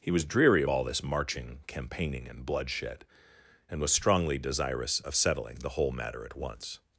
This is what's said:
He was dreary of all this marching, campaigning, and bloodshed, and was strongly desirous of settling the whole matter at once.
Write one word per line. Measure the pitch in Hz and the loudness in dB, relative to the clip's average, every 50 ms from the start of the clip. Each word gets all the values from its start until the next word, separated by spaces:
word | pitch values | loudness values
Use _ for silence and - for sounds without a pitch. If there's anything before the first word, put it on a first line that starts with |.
He | - 85 | 2 4
was | 87 85 76 | 2 2 2
dreary | 73 - 120 160 143 101 80 69 | 2 4 6 8 8 8 6 4
of | |
all | 71 67 65 64 | 4 2 2 0
this | 62 - - | -2 -4 -4
marching, | - 69 71 73 73 - - 69 62 60 62 65 - | -2 -2 -2 -2 -2 -2 -4 -6 -8 -10 -12 -14 -14
campaigning, | - - 73 65 62 - - 87 76 67 62 62 60 | -10 -10 -10 -8 -8 -4 -4 -4 -4 -4 -6 -10 -12
and | 58 62 64 | -14 -10 -6
bloodshed, | 69 73 67 67 65 - - - 60 60 - - _ _ - - - - - _ - - _ _ | -4 -2 -2 -2 -4 -6 -6 -6 -8 -10 -12 -16 _ _ -20 -20 -20 -20 -20 _ -20 -20 _ _
and | _ 87 76 | _ -4 -2
was | 73 71 | 2 2
strongly | - - - 107 98 90 85 78 71 | 2 4 6 6 6 6 4 2 0
desirous | 69 65 69 69 - 69 67 65 62 58 62 - - | -2 -2 -2 -2 0 0 -2 -2 -2 -2 -2 -4 -4
of | - 69 69 | -4 -2 0
settling | - - 90 71 64 55 57 62 | 2 2 2 2 0 -4 -10 -10
the | 65 67 71 | -8 -8 -6
whole | - 78 73 67 62 | 0 0 0 0 0
matter | 62 57 58 57 58 55 | -4 -6 -6 -8 -8 -12
at | 60 - | -12 -8
once. | 69 73 64 55 - - - - - _ _ _ | -8 -8 -8 -8 -10 -12 -12 -12 -14 _ _ _